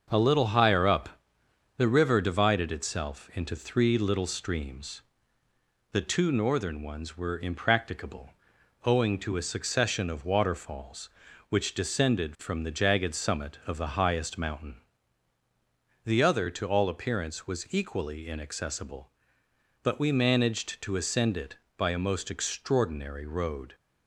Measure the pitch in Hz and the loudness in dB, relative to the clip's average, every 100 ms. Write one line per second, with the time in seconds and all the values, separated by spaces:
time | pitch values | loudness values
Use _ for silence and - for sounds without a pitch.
0 | _ 110 120 151 113 117 113 92 95 85 | _ 2 4 4 4 6 6 6 4 2
1 | - - _ _ _ _ _ - 120 135 | -2 -20 _ _ _ _ _ 0 4 4
2 | 147 113 92 90 104 101 85 - - 90 | 4 4 2 4 4 4 0 -4 -6 -4
3 | 76 71 - - 82 82 - 127 117 117 | -6 -8 -10 -6 -6 -6 -2 2 4 4
4 | 101 95 90 - - 82 69 65 69 - | 2 0 -2 -4 -4 -4 -4 -10 -14 -16
5 | _ _ _ _ _ _ _ _ _ 104 | _ _ _ _ _ _ _ _ _ -4
6 | - - 175 127 110 143 95 78 76 76 | 0 0 2 2 2 0 -2 -6 -8 -8
7 | 80 85 87 87 87 85 - 113 - 90 | -10 -6 -4 -4 -4 -2 2 2 2 -10
8 | 73 64 - _ _ _ _ _ 120 123 | -10 -12 -16 _ _ _ _ _ 2 4
9 | 110 98 - 90 82 - - - 117 - | 4 0 -2 -4 -4 -6 -2 0 0 0
10 | 87 80 82 98 98 82 - 71 69 - | -2 -4 0 2 2 -2 -6 -12 -12 -16
11 | - _ - - _ 101 - - 90 - | -18 _ -20 -20 _ 0 0 -4 -4 2
12 | 135 107 78 - - 82 80 78 98 101 | 2 2 -2 -6 -6 -4 -4 2 4 4
13 | 90 - - 78 71 - - 80 76 85 | 0 -2 -2 -2 -4 -10 -10 -6 -4 2
14 | 90 85 80 - 78 76 76 67 _ _ | 2 2 -4 -4 -6 -6 -12 -16 _ _
15 | _ _ _ _ _ _ _ _ _ _ | _ _ _ _ _ _ _ _ _ _
16 | 113 113 160 135 90 - 95 101 98 87 | 0 4 4 2 -2 -4 0 2 2 -2
17 | - 110 80 - - 90 - 190 190 101 | -4 -4 -4 -8 -8 -8 -4 -4 -2 -4
18 | 76 76 82 78 73 - 80 - 73 69 | -4 -8 -8 -8 -8 -8 -6 -6 -10 -12
19 | 71 _ _ _ _ _ _ _ 127 - | -16 _ _ _ _ _ _ _ -2 0
20 | 147 135 123 127 120 110 - - - 95 | 2 4 4 4 2 0 -8 -10 -4 -2
21 | 82 123 117 90 69 - _ - 90 87 | 0 2 2 0 -8 -14 _ -2 0 2
22 | 95 95 - - - - - 131 101 73 | 0 -2 -4 -6 -6 -6 0 0 2 -4
23 | 71 71 73 85 85 71 67 - _ _ | -8 -10 -6 -4 -2 -4 -12 -18 _ _